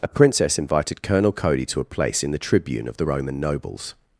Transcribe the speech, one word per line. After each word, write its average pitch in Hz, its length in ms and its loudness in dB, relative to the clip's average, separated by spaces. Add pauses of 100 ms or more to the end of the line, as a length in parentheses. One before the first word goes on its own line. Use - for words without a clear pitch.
A - 40 -6
princess 135 500 4
invited 76 460 -2
Colonel 98 280 2
Cody 71 360 0
to - 120 -4
a 65 60 -2
place - 380 -2
in 71 80 -2
the 73 80 -2
tribune 65 480 0
of 60 100 -10
the 82 80 -2
Roman 69 400 -2
nobles. 71 540 -6 (260)